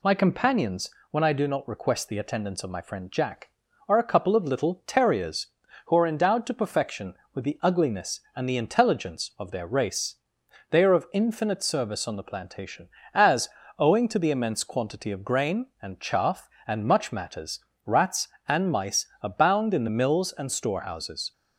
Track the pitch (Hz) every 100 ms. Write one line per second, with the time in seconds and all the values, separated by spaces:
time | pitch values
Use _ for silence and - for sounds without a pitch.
0 | 196 196 190 180 254 247 117 92 - _
1 | _ 151 156 139 143 139 - 107 - 117
2 | - 104 104 117 101 95 95 90 - 101
3 | 92 - 131 95 - _ _ _ - 220
4 | 233 175 185 214 160 131 160 180 - 269
5 | 240 117 85 - - _ _ - - 170
6 | 170 151 180 233 226 240 214 160 147 -
7 | 95 - _ - 127 - 175 175 147 98
8 | - - _ - 127 127 113 - 240 -
9 | 92 80 - - 95 92 87 131 104 -
10 | - - _ _ _ - _ 156 190 180
11 | - 196 226 220 214 196 - 151 110 104
12 | - 101 - 98 90 - 95 - - -
13 | - 190 202 127 - - - - 151 214
14 | 240 208 165 135 113 110 - 127 107 -
15 | 107 98 98 127 147 214 254 _ 101 92
16 | - 92 120 185 - _ - 110 107 208
17 | - 107 87 - 78 - _ _ - 120
18 | 185 - - _ - 151 190 113 98 -
19 | - _ 104 95 160 202 220 175 110 113
20 | 131 160 185 - 135 - 117 95 95 82
21 | - 78 - _ _